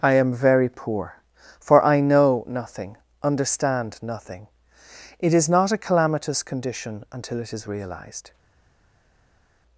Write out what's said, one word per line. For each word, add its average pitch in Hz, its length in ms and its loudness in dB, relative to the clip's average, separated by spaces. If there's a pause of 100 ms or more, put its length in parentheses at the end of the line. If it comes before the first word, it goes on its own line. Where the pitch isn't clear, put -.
I 135 120 4
am 131 200 4
very 131 360 4
poor 101 520 -8 (400)
for - 240 6
I 143 160 4
know 143 440 4
nothing, 107 500 -10 (260)
understand 135 800 -2
nothing. 107 460 -12 (720)
It 165 140 2
is 165 140 4
not 185 240 2
a 214 60 -2
calamitous 156 640 -2
condition 120 720 -8
until 120 260 -10
it 117 140 -10
is 107 160 -10
realized. 101 640 -12 (1500)